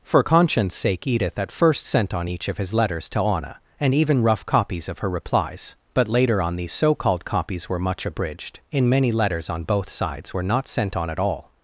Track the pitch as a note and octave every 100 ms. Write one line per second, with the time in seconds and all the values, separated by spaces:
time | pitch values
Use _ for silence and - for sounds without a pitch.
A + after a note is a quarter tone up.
0 | - D3+ - E3 E3+ - G2 - A2 F#2
1 | C3 A#2+ F#2 - G2 - E3 D3 - C3+
2 | G#2 F2 F2 F2+ - F2+ F#2 A2 G#2 E2
3 | - A2 G2+ F2+ C#2+ - _ _ C#3+ C#3
4 | D3+ C#3 A2+ A2 - C3 G#2 F2 E2+ E2+
5 | G2+ F2 - A2+ D#2 - - - _ -
6 | A2 A#2+ B2+ G2+ F2 F2 F2 - D#3 D3+
7 | A2+ F2+ - F#2+ - F2+ - F2+ F#2 F2
8 | F#2+ E2 E2+ D2+ - - _ C#3+ B2 C3+
9 | C3 A2+ G#2 E2+ D#2+ E2+ E2 G#2 F#2 -
10 | E2+ C2+ - F#2 F#2 A#2+ - - G2+ F2+
11 | E2+ D#2+ G2 D2 - _